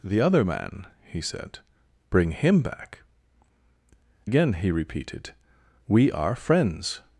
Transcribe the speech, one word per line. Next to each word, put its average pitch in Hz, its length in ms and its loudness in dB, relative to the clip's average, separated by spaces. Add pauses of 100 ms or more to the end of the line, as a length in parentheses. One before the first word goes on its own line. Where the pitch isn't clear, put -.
"The 104 180 0
other 165 220 4
man," 87 440 -4 (160)
he - 180 -8
said, - 380 -10 (500)
"bring 87 220 4
him 165 320 4
back." - 400 -10 (1200)
Again 135 300 2
he 87 180 -2
repeated: - 640 -6 (520)
"We 117 260 4
are 78 220 -2
friends." 117 680 -2 (180)